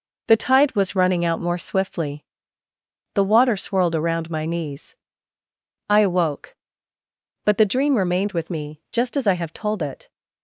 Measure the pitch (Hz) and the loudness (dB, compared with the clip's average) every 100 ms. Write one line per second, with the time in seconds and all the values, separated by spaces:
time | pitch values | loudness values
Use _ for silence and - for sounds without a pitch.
0 | _ _ - 220 - 262 285 208 196 190 | _ _ 0 0 4 2 2 0 -2 0
1 | 185 180 170 165 170 175 - 185 190 - | 0 2 -2 -2 -2 -4 -2 -2 -2 -4
2 | 147 147 _ _ _ _ _ _ _ _ | -4 -6 _ _ _ _ _ _ _ _
3 | _ - 196 220 262 202 - 190 180 165 | _ -2 4 4 4 0 -2 0 0 0
4 | 165 165 165 160 160 170 151 139 - - | -2 -2 -4 -4 -2 -4 -4 -8 -12 -20
5 | _ _ _ _ _ _ _ _ - 208 | _ _ _ _ _ _ _ _ 0 2
6 | 202 175 165 143 - _ _ _ _ _ | 2 2 -2 -4 -14 _ _ _ _ _
7 | _ _ _ _ - 208 202 247 285 262 | _ _ _ _ -2 2 2 2 2 2
8 | 180 180 202 175 160 165 147 151 _ - | 2 0 0 -4 -4 -6 -6 -12 _ -2
9 | 247 285 220 175 165 - 214 208 147 - | 0 0 0 0 -4 -4 -4 -2 -4 -6
10 | - _ _ _ | -18 _ _ _